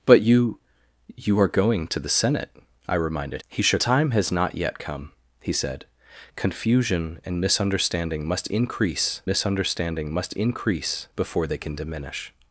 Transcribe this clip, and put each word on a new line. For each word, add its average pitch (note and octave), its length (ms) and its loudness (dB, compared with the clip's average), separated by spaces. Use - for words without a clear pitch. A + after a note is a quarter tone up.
"But B2+ 160 10
you A#2+ 380 4
you G#2 240 0
are G2 80 6
going F#2+ 400 2
to - 120 -4
the D2+ 100 -6
Senate," - 400 0
I F#2 80 0
reminded. D#2 540 -2
He - 120 -4
shook - 220 2
time C3 340 2
has G#2 200 2
not F2+ 240 0
yet E2+ 220 -4
come," C#2+ 340 -8
he - 140 -4
said. - 320 -4
"Confusion F#2+ 920 0
and F2 160 -2
misunderstanding F2 840 0
must F2+ 220 -2
increase - 800 -2
misunderstanding F2 840 -2
must F2 220 -4
increase G#2+ 840 -2
before F2 300 -2
they D2+ 100 -4
can D2+ 180 -6
diminish. D#2 580 -8